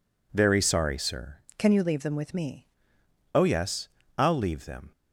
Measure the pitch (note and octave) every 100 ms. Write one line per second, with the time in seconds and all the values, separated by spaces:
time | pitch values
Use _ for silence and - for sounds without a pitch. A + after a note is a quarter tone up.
0 | _ _ _ G2 G#2 G2+ - F2 D#2 C#2
1 | - B1+ B1+ D2 _ - G#3+ G3+ E3+ D3
2 | D3+ D3 D3+ F3+ D3 C3 _ _ _ _
3 | _ _ _ C#3 F3+ F2 F#2 - - _
4 | _ - D3 D#3 G2 D2 - B1 - _
5 | _